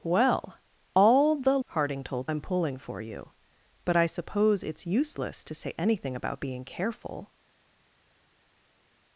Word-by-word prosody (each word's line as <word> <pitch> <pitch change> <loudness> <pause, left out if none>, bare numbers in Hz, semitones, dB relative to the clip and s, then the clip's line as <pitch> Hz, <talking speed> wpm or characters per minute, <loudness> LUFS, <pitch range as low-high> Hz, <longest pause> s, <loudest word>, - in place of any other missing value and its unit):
"Well, 185 +10 +2 0.4
all 260 +11 +7
the," 270 -1 +2
Harding 145 -4 -2
told 130 +3 -4
I'm 155 -1 -3
pulling 160 -6 -2
for 130 - -9
you, 110 -1 -10 0.5
but 175 - +1
I 170 0 +6
suppose 205 +4 +1
it's 155 +3 -7
useless 260 - -1
to - - -6
say - - -2
anything 180 - 0
about - - -5
being 130 -2 -6
careful." 195 - -6
175 Hz, 130 wpm, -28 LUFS, 140-220 Hz, 0.5 s, all